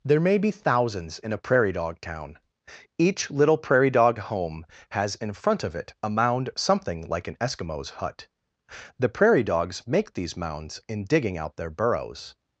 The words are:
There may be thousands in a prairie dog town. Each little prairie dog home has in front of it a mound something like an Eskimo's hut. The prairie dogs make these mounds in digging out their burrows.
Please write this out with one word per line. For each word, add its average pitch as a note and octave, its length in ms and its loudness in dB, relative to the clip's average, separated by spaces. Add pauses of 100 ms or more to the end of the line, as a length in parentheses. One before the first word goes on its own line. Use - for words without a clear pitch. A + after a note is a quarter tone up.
There D3+ 220 4
may G3 140 4
be G#3 100 2
thousands A#2+ 680 0
in A2 120 -6
a G#2+ 60 -2
prairie A2+ 360 4
dog E2+ 280 -6
town. D#2 380 -10 (580)
Each F#3 320 2
little D3 300 4
prairie C3+ 320 4
dog A#2 260 4
home F2 480 -6 (240)
has G2+ 240 -2
in G#2+ 200 -6
front G#3 300 0
of E2 120 -6
it - 260 -10
a G#2+ 80 -2
mound A#2+ 480 0
something F#2 500 -2
like E2 200 -4
an F2+ 100 -10
Eskimo's D#2+ 540 -4 (100)
hut. - 260 -8 (720)
The B2 120 2
prairie G3 340 4
dogs F2+ 420 -2
make E3 280 -2
these F2 220 -6
mounds D#2 520 -8
in G#2 180 -6
digging A2+ 320 0
out D#2 180 -8
their E2 140 -8
burrows. D#2+ 640 -4 (260)